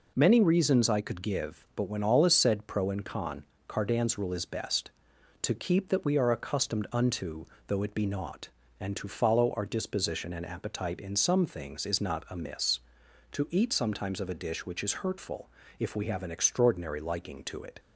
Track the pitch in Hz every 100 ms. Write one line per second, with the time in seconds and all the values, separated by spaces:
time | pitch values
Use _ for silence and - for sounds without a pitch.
0 | _ - 156 233 185 170 151 127 113 107
1 | - 90 104 92 76 - _ - 98 104
2 | 104 127 175 - 123 107 - 104 95 98
3 | 98 107 80 71 - _ - - 104 117
4 | 117 - 95 90 - 90 - - - _
5 | _ _ _ _ - 117 - 180 190 185
6 | 147 147 123 120 - 139 - 110 104 120
7 | 123 - 87 80 82 - - 98 104 -
8 | 104 98 87 - - _ _ _ 98 98
9 | 98 - 117 113 120 - 101 113 - 101
10 | 92 82 87 87 87 85 - - 87 90
11 | 101 101 - 185 175 - 69 69 - 98
12 | 95 82 - 87 78 - - - - _
13 | - - _ - 147 180 226 - 113 101
14 | 98 95 90 82 85 82 - 87 104 -
15 | 185 185 - - - - - - 117 107
16 | 101 92 87 82 - - 123 87 85 73
17 | 80 87 - 69 - 73 - - _